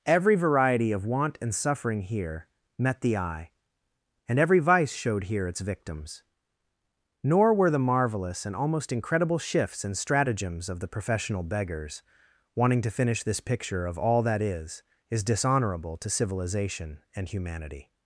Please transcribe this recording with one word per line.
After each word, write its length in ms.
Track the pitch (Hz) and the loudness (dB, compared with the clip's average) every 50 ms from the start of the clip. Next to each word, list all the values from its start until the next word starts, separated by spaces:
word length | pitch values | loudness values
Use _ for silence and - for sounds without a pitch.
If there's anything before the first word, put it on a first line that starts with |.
| _ | _
Every 300 | - 180 180 180 214 214 | 4 4 4 6 4 4
variety 560 | 180 175 160 143 135 131 131 123 117 117 110 | 4 4 4 4 4 4 4 4 4 2 2
of 140 | 104 98 95 | 0 0 -2
want 320 | 110 123 135 147 156 143 - | -2 0 0 -2 -2 -4 -4
and 120 | 117 117 104 | -4 -4 -4
suffering 480 | - - 147 143 - - 120 110 104 | -2 0 -2 -2 0 -2 -2 -2 -2
here 460 | 95 90 117 107 90 80 78 80 - _ _ _ _ _ _ - | -4 -4 -4 -4 -4 -4 -6 -8 -10 _ _ _ _ _ _ 0
met 220 | 123 131 127 _ | 0 0 0 _
the 160 | - 123 110 | 0 0 0
eye, 340 | 98 90 85 82 80 82 - _ _ _ _ _ _ _ _ _ _ _ _ _ _ _ | 0 -2 -4 -6 -8 -12 -14 _ _ _ _ _ _ _ _ _ _ _ _ _ _ _
and 120 | - 120 135 | -2 2 2
every 180 | 160 165 190 | 4 6 4
vice 340 | 180 143 165 180 180 160 127 | 4 6 6 4 4 4 0
showed 340 | - - - 120 107 101 90 | -4 -4 -2 -2 0 0 -2
here 220 | 90 110 101 95 | -2 -2 -2 -2
its 120 | 87 87 - | -2 -4 -4
victims. 640 | 95 101 95 _ _ - 80 76 76 78 - - _ _ _ _ _ _ _ _ _ _ _ _ _ _ _ _ _ _ _ _ - | -4 -4 -6 _ _ -10 -10 -8 -10 -12 -14 -18 _ _ _ _ _ _ _ _ _ _ _ _ _ _ _ _ _ _ _ _ 0
Nor 300 | 135 165 190 214 226 220 | 2 4 6 6 6 6
were 160 | 202 190 175 | 6 6 4
the 80 | 151 | 4
marvelous 680 | 139 127 127 127 127 127 117 107 101 92 90 90 - - | 4 4 4 4 4 2 2 0 -2 -4 -4 -6 -6 -6
and 120 | 104 98 | -6 -4
almost 360 | 98 139 151 160 156 - - | -2 0 0 0 -2 -2 -2
incredible 460 | 131 117 - - 165 165 175 160 170 | -4 -4 -2 0 0 0 2 2 0
shifts 480 | 160 - - - 170 113 - - - - | -2 -2 0 0 0 0 0 -4 -6 -6
and 100 | 101 98 | -4 -4
stratagems 760 | - - - 147 139 139 131 113 98 101 90 85 82 87 95 | -4 -2 2 2 2 4 2 0 -2 -4 -6 -6 -6 -6 -8
of 100 | 90 87 | -6 -6
the 80 | 92 | -8
professional 560 | 85 - 110 - - 113 104 - - 107 92 85 | -6 -8 -6 -2 0 -2 -2 0 -2 -4 -4 -2
beggars, 580 | 80 104 104 101 87 85 78 76 73 - - _ _ _ _ _ _ _ _ _ _ _ | -2 -2 -4 -4 -4 -4 -8 -8 -10 -12 -16 _ _ _ _ _ _ _ _ _ _ _
wanting 260 | 113 120 123 123 123 | 2 4 4 4 2
to 80 | 107 113 | 0 0
finish 320 | - - 127 120 113 - | 0 0 0 0 0 0
this 180 | - 110 101 - | -2 -4 -4 -4
picture 460 | _ - 127 - - - 101 90 87 | _ -4 -4 -4 -2 -4 -4 -2 -2
of 140 | 87 85 85 | -4 -4 0
all 240 | 80 113 117 120 113 | 0 2 2 4 2
that 180 | 113 110 101 | 2 0 0
is 400 | 107 104 92 82 78 80 - - _ _ _ _ _ _ | 0 -2 -2 -4 -8 -12 -14 -18 _ _ _ _ _ _
is 120 | 117 113 98 | -4 -2 0
dishonorable 760 | 110 113 - - 131 131 135 123 104 90 82 80 82 82 | 0 0 2 2 2 2 2 2 0 -2 -4 -6 -8 -10
to 120 | - - 107 | -8 -6 -6
civilization 920 | - - 123 95 95 92 90 87 101 104 101 95 - - 85 78 76 76 _ _ _ | -2 -2 -2 -2 -2 -4 -2 -2 -2 -2 -2 -2 -4 -8 -10 -10 -12 -14 _ _ _
and 140 | 101 95 - | -8 -8 -6
humanity. 640 | - 98 90 85 82 82 78 73 71 69 - _ _ _ _ | -4 -6 -6 -6 -8 -8 -10 -10 -12 -14 -14 _ _ _ _